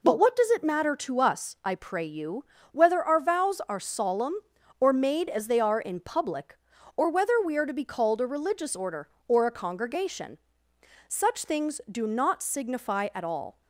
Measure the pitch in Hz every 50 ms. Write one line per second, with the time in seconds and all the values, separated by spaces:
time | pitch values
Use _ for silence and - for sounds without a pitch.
0 | - 330 330 254 392 508 494 - 480 440 466 392 - 311 302 302 311 302 285 285
1 | - - 254 247 262 220 147 - - - - _ - 190 190 - - - 202 170
2 | 165 156 151 156 151 156 185 254 - _ _ _ - _ - 277 330 349 359 349
3 | - - 320 320 262 339 339 359 370 392 392 - - - 208 185 - - - -
4 | 208 190 185 202 240 285 359 427 _ _ _ _ _ _ _ _ 262 269 269 262
5 | 269 269 294 320 349 - - 220 214 220 240 233 220 214 214 226 - 202 180 175
6 | _ - - 320 339 208 156 135 - - - _ _ _ _ _ - - _ -
7 | 311 339 302 359 403 415 480 466 403 330 294 294 302 269 262 294 277 - - -
8 | 233 214 220 220 254 240 277 294 302 381 415 - 330 - - 185 190 185 160 147
9 | 147 _ _ _ _ - 240 233 233 240 233 - 196 175 180 180 233 240 269 349
10 | 392 359 - - 156 - 120 _ _ _ _ _ _ _ _ _ _ _ - -
11 | _ _ - - 392 453 466 - - - 320 302 302 302 294 - - - 190 240
12 | 226 214 214 240 269 339 381 - - - - 285 262 226 254 247 - - 202 202
13 | 202 - - 190 170 165 170 143 - 98 _ _ _